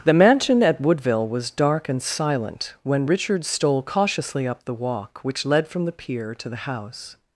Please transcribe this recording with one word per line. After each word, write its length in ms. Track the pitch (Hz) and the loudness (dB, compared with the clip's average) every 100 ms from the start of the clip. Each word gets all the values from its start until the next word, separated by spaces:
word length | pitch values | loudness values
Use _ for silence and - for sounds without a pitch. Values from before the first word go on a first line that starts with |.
The 100 | - | 4
mansion 500 | 160 202 269 - 240 | 8 8 6 4 4
at 180 | 190 156 | 4 2
Woodville 460 | 147 165 127 110 110 | 2 2 2 0 0
was 240 | 123 120 | -4 -6
dark 360 | - 147 156 - | 0 2 2 -2
and 140 | 131 | -4
silent 720 | - - 151 139 107 - - - | -4 -2 -2 -2 -4 -8 -12 -10
when 240 | 131 139 | -2 -2
Richard 400 | 139 185 - 190 | 0 0 0 -4
stole 380 | 151 - 147 135 | -2 0 0 0
cautiously 640 | 131 202 202 - - 143 127 | 0 0 0 -2 -6 -4 -4
up 180 | 123 | -6
the 80 | - | -8
walk 460 | 117 123 117 98 - | -6 -4 -6 -8 -8
which 240 | 135 131 | -6 -4
led 220 | 135 147 160 | 0 0 0
from 180 | 180 | -4
the 60 | 170 | -4
pier 420 | - - 120 110 | -6 -8 -8 -8
to 160 | 117 120 | -10 -10
the 60 | |
house. 640 | 113 139 123 104 - - - _ | -10 -8 -8 -10 -16 -18 -20 _